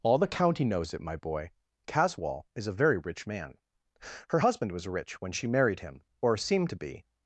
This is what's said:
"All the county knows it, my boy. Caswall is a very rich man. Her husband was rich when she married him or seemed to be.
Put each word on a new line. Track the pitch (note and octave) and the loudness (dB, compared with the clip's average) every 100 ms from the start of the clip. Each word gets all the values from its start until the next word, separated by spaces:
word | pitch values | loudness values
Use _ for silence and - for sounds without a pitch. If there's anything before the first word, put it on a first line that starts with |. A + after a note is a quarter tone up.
"All | A2+ C3+ | 4 4
the | F#3 | 4
county | - F3 E3+ | 4 2 4
knows | B2+ F#2 E2 | 2 2 -2
it, | D#2 | -6
my | D#2+ | -6
boy. | D#2+ D#2+ D#2 D#2+ _ _ _ | -6 -4 -6 -6 _ _ _
Caswall | - D3+ F3+ - D#2+ C#2 - | -2 2 2 0 -6 -6 -10
is | - G#2 | -8 -6
a | |
very | G2 D#3 G2+ | 2 2 2
rich | E2+ E2+ - | -2 -8 -8
man. | G#2 D2 - _ _ _ _ - - - | -8 -8 -14 _ _ _ _ -16 -16 -2
Her | E3 | 4
husband | A3 - A2 | 4 2 -4
was | F2 F2+ | -4 -4
rich | F2+ - - | -4 -6 -10
when | F#2 | -8
she | F2 A#2 | -4 0
married | B2+ B2 F#2+ | 4 4 2
him | D#2+ C2+ _ _ | -8 -14 _ _
or | B2 A2 | 0 2
seemed | - G3 F3 | 2 0 0
to | F2 | -4
be. | D2 - _ _ | -8 -10 _ _